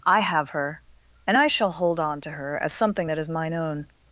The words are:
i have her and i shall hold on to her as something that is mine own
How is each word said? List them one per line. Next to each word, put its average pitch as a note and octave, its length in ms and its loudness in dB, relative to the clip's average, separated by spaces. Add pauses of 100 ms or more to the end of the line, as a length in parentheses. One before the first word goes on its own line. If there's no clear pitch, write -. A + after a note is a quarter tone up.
i F#3 140 6
have E3+ 320 0
her D3 300 -4 (460)
and G3+ 100 4
i D4 120 6
shall G#3+ 240 2
hold E3+ 280 0
on D3+ 220 -2
to D#3 80 -10
her D3 320 -6
as D3+ 100 0
something G#3 380 0
that D#3 100 -2
is D#3 100 -4
mine E3 260 -2
own D#3 340 -4 (240)